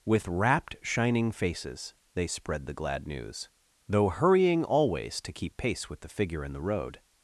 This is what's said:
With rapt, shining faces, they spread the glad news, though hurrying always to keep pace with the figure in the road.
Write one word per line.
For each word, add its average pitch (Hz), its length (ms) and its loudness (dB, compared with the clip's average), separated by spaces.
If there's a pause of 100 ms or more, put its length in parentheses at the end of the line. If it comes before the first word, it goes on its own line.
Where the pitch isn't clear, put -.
With 107 240 2
rapt, 107 540 0
shining 117 480 2
faces, 80 640 -6 (200)
they 87 120 0
spread 76 400 -6
the 73 80 -8
glad 69 320 -4
news, 65 440 -10 (360)
though 101 220 4
hurrying 175 560 4
always 92 560 0
to - 140 -10
keep - 240 -6
pace - 320 -4
with 76 100 -10
the - 80 -16
figure 82 360 -2
in 69 100 -8
the 69 80 -8
road. 85 400 -4 (220)